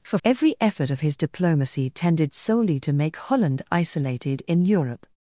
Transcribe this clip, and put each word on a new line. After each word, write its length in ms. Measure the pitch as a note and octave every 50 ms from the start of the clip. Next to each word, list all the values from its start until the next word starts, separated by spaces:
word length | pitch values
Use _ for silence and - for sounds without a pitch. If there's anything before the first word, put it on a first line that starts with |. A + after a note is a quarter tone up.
| _
For 140 | - - F#3 -
every 300 | A3+ B3+ - D#4 D#4+ - _
effort 300 | A3+ G#3+ - - C#3+ C3
of 100 | C#3 C3
his 160 | D#3 D3+ D3
diplomacy 720 | - E3 D3 - - F3+ F3 D#3+ C#3+ C3+ - - C#3+ C3 C3
tended 460 | _ - E3+ F3 E3 D#3+ D#3 C#3 -
solely 440 | - - - A3 A#3 A3+ F#3+ D#3 C3+
to 120 | - D3+ C#3+
make 240 | C#3+ D3+ D#3+ -
Holland 460 | - - - C4+ C4+ G#3 C#3+ C3 B2+ - _
isolated 720 | - F3 E3+ - - D#3+ C3+ C3 B2+ B2 - C#3+ C3+ C3+ -
in 180 | - E3+ F3 F3+
Europe. 420 | F#3 G#3+ F3+ C#3+ B2 A#2+ - - _ _ _ _ _